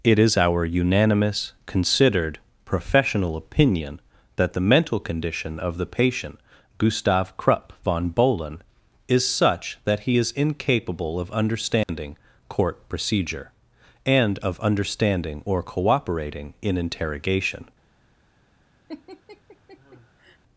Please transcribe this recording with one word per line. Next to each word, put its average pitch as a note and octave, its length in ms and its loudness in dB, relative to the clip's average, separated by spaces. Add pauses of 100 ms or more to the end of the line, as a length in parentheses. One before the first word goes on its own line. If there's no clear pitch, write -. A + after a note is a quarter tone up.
It A2+ 140 6
is A2 180 6
our F2 300 2
unanimous, G2+ 880 0 (140)
considered, F#2 720 0 (260)
professional F#2+ 720 0
opinion E2 640 0 (340)
that F2+ 180 0
the F#2 140 0
mental C3 320 2
condition E2 600 -6
of E2+ 180 -4
the F2 80 -2
patient, A#2+ 540 -4 (400)
Gustav F#2+ 580 0
Krupp - 360 0 (100)
von F2 260 0
Bohlen, E2+ 520 -2 (460)
is B2+ 200 2
such - 580 0
that G#2 160 0
he B2 160 0
is A#2+ 160 0
incapable G2+ 880 -2
of F2+ 120 -6
understanding G#2+ 840 -2 (320)
court - 400 -2
procedure, E2 640 -4 (540)
and A#2+ 340 2
of F#2 220 -4
understanding G2 880 0
or F#2 160 0
cooperating D#2+ 960 -2
in G2 160 -2
interrogation. E2+ 960 -4 (2750)